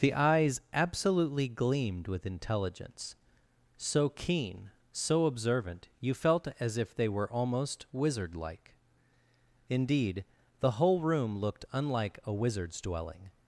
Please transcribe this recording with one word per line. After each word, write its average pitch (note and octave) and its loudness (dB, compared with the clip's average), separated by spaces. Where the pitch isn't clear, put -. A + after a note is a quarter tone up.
The C#3 4
eyes D3 4
absolutely E3 0
gleamed A#2+ -2
with F#2+ -4
intelligence; F#2+ -6
so D3 2
keen, G2+ -4
so D#3+ 2
observant, A2+ -2
you B2 -2
felt E3 2
as A#2 -2
if A#2 -4
they A#2 2
were G2+ -2
almost B2 -2
wizard B2 -2
like. D#2+ -8
Indeed, B2+ 0
the C3 4
whole E3+ 4
room C#3 2
looked G#2 -2
unlike C3 -2
a A2 -4
wizard's G#2 -2
dwelling. F2 -6